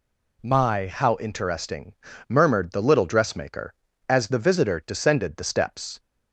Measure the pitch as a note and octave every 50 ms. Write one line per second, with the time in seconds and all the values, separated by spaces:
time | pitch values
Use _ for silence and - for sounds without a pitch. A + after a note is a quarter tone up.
0 | _ _ _ _ _ _ _ _ - A#2 C3+ C3+ B2+ A#2 G#2+ G2+ G2 F#2 - -
1 | C#3+ A#2+ A2 - - G#2+ - - G#2 F2+ E2+ E2 - - F#2 D2 C#2 F2+ - _
2 | _ - - - - _ A2 C#3+ E3+ D#3 A#2 G2+ F2+ F2 - G2+ G#2 C3 D3+ B2+
3 | F#2+ D#2 A2 A2 A2 - - E2+ C#2+ - - - - - _ _ _ _ _ _
4 | _ - C3 - A2 - C3 A#2+ A2 F3+ F#3+ F3 C#3 G#2 F2 D#2+ _ - F#2+ -
5 | - D3+ D3+ B2+ F#2+ E2+ D#2 - F2+ - - G#2+ F2+ - _ - - - - -
6 | _ _ _ _ _ _